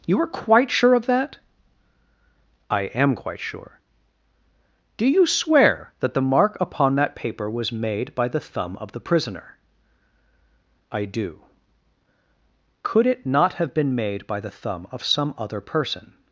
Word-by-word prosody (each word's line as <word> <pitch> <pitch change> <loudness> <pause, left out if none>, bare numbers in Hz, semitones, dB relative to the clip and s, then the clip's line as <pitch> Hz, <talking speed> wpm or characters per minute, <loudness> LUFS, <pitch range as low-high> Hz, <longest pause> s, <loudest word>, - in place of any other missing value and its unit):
"You - - +2
are 335 - 0
quite 240 -4 +4
sure 245 +1 +6
of 240 -2 +3
that?" 260 +3 0 1.3
"I 100 - +1
am 135 +1 +3
quite 105 - -9
sure." - - -10 1.2
"Do 225 - 0
you 350 +7 +6
swear 315 -3 +4
that 130 -1 -2
the 135 - +1
mark 135 +11 +3
upon 140 -6 +1
that 145 +1 +1
paper 105 -2 -5
was 115 0 -3
made 110 0 -4
by 120 -1 +1
the 155 +5 -3
thumb 90 -7 -7
of 105 -2 -12
the 120 - -9
prisoner?" 125 - -2 1.3
"I 105 -1 -3
do." 100 -5 -7 1.4
"Could 225 +2 +3
it 255 - 0
not 145 +8 +3
have 165 -7 -3
been 140 -5 +1
made 100 -4 -4
by 105 -1 -4
the 105 - -9
thumb 95 -2 -8
of 130 - -10
some 145 0 +2
other 105 -2 -6
person?" - - -4
130 Hz, 155 wpm, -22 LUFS, -, 1.4 s, sure